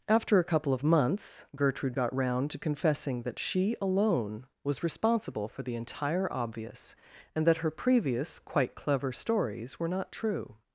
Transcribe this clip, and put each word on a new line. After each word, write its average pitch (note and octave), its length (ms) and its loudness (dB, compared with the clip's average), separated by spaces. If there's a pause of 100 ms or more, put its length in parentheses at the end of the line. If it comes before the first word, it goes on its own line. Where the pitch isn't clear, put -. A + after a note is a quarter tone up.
After A3 320 4
a E3+ 40 4
couple D3+ 300 2
of B2 100 0
months D3+ 600 2 (100)
Gertrude C3+ 400 0
got B2+ 240 -2
round C3 360 0
to - 80 -6
confessing C#3+ 640 0
that A#2 160 -4
she G3 420 0
alone F3 640 0 (160)
was C#3+ 220 -2
responsible E3+ 640 0
for - 140 -10
the A#2+ 140 -4
entire D3 560 -2
obvious A#2 640 -6 (380)
and D#3+ 120 2
that E3 120 6
her E3 120 0
previous D#3 680 2
quite - 360 0
clever C3+ 380 0
stories A#2+ 680 -2
were E3 80 -2
not F#3 240 -4
true. E3 440 -4 (180)